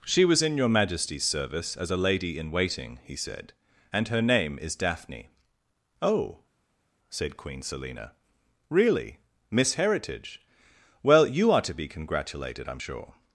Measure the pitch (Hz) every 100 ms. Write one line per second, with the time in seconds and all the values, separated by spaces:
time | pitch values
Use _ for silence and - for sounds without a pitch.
0 | - - 180 160 160 147 123 110 98 85
1 | - 73 - 76 67 78 - - 87 92
2 | 92 95 90 76 80 85 92 - 60 62
3 | - 67 - - - _ _ _ _ 101
4 | 110 113 117 123 78 69 80 - 90 82
5 | - 62 - _ _ _ _ _ _ _
6 | 175 208 - - _ _ _ _ _ _
7 | _ - 76 - 73 65 - 67 65 60
8 | 55 _ _ _ _ _ _ 165 233 165
9 | 53 - _ _ _ 113 131 - 196 202
10 | - 62 - - _ _ _ _ _ _
11 | 135 156 147 139 226 147 - 80 76 87
12 | 76 78 71 73 65 62 64 64 - 62
13 | - _ _